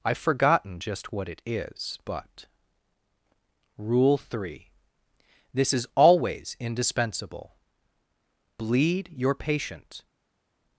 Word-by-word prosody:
I've - - 0
forgotten 95 -4 +2
just 100 +3 -8
what 95 -4 -5
it 85 - -12
is, 115 -1 -6
but, - - -10 1.3
Rule 125 +6 +4
three. 105 -8 -9 0.8
This 135 +1 +2
is 125 -2 0
always 170 +5 +5
indispensable: 120 -2 -3 1.0
Bleed 140 - +1
your 135 0 0
patient. 150 +1 -5
120 Hz, 90 wpm, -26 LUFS, 110-140 Hz, 1.3 s, always